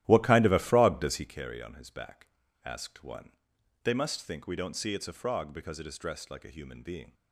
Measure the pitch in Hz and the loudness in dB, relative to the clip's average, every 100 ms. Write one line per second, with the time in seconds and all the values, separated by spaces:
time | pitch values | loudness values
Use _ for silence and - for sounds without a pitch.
0 | - 113 - 117 110 92 - 120 113 76 | 8 6 8 6 8 4 4 6 6 4
1 | 87 - 73 76 64 60 57 65 - - | -6 -6 -10 -10 -10 -10 -14 -16 -16 -14
2 | 58 - _ _ _ _ 65 60 - - | -14 -18 _ _ _ _ -14 -12 -14 -16
3 | - 58 - _ _ _ _ _ - 123 | -16 -16 -16 _ _ _ _ _ -4 -2
4 | 151 - - 78 - 87 90 - 107 98 | -4 -6 -10 -10 -8 -6 -6 -6 -6 -6
5 | - - 120 113 76 73 82 78 76 - | -8 -8 -6 -6 -6 -10 -12 -12 -12 -10
6 | 85 76 - 69 - 78 67 60 65 87 | -10 -10 -12 -16 -16 -16 -16 -14 -12 -12
7 | 60 _ _ | -14 _ _